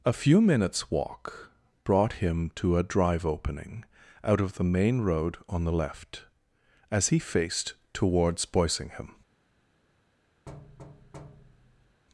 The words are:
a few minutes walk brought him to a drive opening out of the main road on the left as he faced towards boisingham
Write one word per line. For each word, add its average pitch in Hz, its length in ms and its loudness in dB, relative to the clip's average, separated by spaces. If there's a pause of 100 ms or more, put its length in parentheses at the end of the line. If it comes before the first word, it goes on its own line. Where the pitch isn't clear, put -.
a 123 100 2
few 160 280 6
minutes 139 500 2
walk - 600 -6 (340)
brought 101 400 2
him 82 320 0
to 87 220 2
a 87 60 2
drive 87 420 0
opening 76 580 -6 (400)
out 104 160 2
of 95 140 -2
the 92 100 -2
main 98 380 2
road 82 340 0 (140)
on 85 160 -2
the 82 80 0
left - 500 -6 (680)
as 104 200 0
he 165 80 2
faced - 560 -4 (180)
towards 87 540 2
boisingham - 720 -4 (3000)